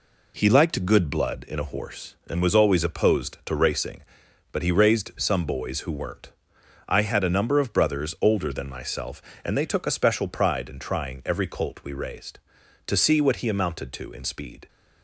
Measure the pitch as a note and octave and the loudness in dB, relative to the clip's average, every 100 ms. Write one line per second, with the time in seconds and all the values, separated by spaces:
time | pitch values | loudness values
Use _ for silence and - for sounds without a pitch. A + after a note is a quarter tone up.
0 | _ _ _ - G#2 B2 E3 - F2+ G#2+ | _ _ _ 0 6 6 6 2 4 4
1 | D#2 D#2 B1 B1 - D2+ D2 C2+ - - | 4 0 -2 -4 -6 -6 -4 -6 -8 -12
2 | - _ - E2+ F2+ G#2+ G#2+ F2+ D#2 - | -16 _ -6 0 4 4 6 4 0 2
3 | G2 D2+ C2 - - D2+ D#2+ D2+ - - | 4 4 -2 -12 -6 2 2 2 -6 -10
4 | - - _ _ _ D2+ E2+ F2 G#2+ A2+ | -20 -20 _ _ _ -2 2 4 6 4
5 | - - - F#2+ D#2 C2+ B1+ C2 - D2 | -2 -8 -2 0 0 -4 -4 -6 -6 -6
6 | C2+ - - _ _ _ _ - - G2 | -8 -10 -20 _ _ _ _ -20 -2 0
7 | G#2 G#2 F#2 F#2 A2+ C#3+ C3 F#2 D#2 C#2+ | 2 0 2 2 2 0 2 2 2 0
8 | D2+ - G#2 G#2 D2+ C2 C#2 B1+ A#1+ - | -6 2 2 2 -2 -4 -8 -10 -8 -8
9 | B1 C2+ - - - A2 D#3 F#3+ - - | -8 -12 -18 -10 -4 -2 -2 -2 -2 2
10 | A#2+ - F#2+ - F#2+ C2+ B1+ C2+ - E2+ | 0 2 -4 0 0 0 -6 -10 -4 -4
11 | C2+ C2 - F2 F#2 - D2+ - C#2+ C#2 | -4 -8 -4 -2 -2 -2 -4 -4 -10 -6
12 | C2+ A#1+ - - _ _ _ _ - G2+ | -8 -8 -16 -18 _ _ _ _ -4 0
13 | - D#3 C#3+ A#2+ A#2+ G2+ F2+ D#2+ B1+ - | 2 4 2 0 -2 0 -2 -4 -10 -10
14 | A1+ A1 - - C2+ A1+ - _ _ _ | -12 -10 -10 -10 -12 -14 -20 _ _ _